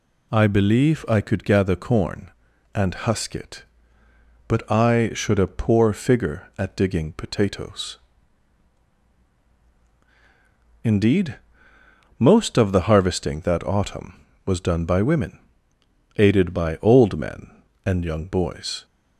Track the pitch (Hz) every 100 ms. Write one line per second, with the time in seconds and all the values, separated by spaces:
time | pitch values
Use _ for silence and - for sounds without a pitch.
0 | _ _ _ 110 107 101 101 117 147 156
1 | - 110 - 95 - 101 95 90 - 117
2 | 82 50 - _ _ _ _ - 95 -
3 | - 107 - - - - - _ _ _
4 | _ _ _ _ _ 113 - 110 117 117
5 | 113 - - 98 92 - - 113 113 101
6 | - 123 90 71 - - 95 - 95 90
7 | 78 - - - 101 - - - - -
8 | _ _ _ _ _ _ _ _ _ _
9 | _ _ _ _ _ _ _ _ _ _
10 | _ _ _ _ _ _ _ _ 117 104
11 | 107 175 165 - _ _ _ _ _ _
12 | _ _ 123 226 - - 104 95 85 104
13 | 92 - - 76 87 85 - 101 95 -
14 | - - _ _ - 90 98 85 82 90
15 | 117 165 98 - _ _ _ _ _ _
16 | _ - 104 101 90 92 82 80 104 131
17 | 107 82 53 50 - - _ _ - 90
18 | 85 78 85 95 82 - - - _ _
19 | _